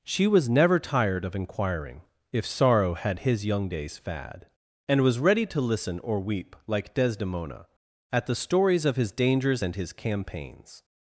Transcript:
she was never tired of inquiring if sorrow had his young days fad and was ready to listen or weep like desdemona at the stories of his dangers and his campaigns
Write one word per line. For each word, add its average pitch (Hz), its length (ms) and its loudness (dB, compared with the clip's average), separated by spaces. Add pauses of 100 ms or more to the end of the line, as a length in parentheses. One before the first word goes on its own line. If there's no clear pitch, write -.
she - 240 2
was 180 220 6
never 165 300 6
tired 98 460 0
of 90 100 -6
inquiring 85 640 -4 (300)
if 117 140 -2
sorrow 107 500 4
had 90 240 -4
his 110 280 -2
young 101 240 0
days 78 300 -8
fad 80 480 -10 (420)
and 139 140 4
was 123 180 4
ready 208 260 2
to 160 140 -4
listen 107 400 -2
or 107 200 -2
weep 95 360 -6 (100)
like 104 280 -4
desdemona 92 720 -4 (460)
at 123 140 -2
the - 100 -2
stories 180 500 0
of 131 100 0
his 120 160 0
dangers 131 500 2
and 90 140 -4
his 92 180 -6
campaigns - 920 -8 (180)